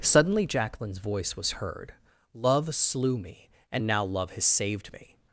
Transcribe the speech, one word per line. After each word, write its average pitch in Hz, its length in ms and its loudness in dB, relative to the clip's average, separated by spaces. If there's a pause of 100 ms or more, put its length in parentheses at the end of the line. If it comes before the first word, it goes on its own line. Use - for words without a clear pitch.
Suddenly 185 440 6
Jacqueline's 110 500 -2
voice 98 400 -4
was - 140 -4
heard. - 420 -8 (400)
"Love 139 400 2
slew 131 460 0
me, 87 320 -14 (200)
and 113 140 -2
now 107 180 2
love 95 280 -2
has - 140 -4
saved 104 500 0
me!" - 240 -20 (160)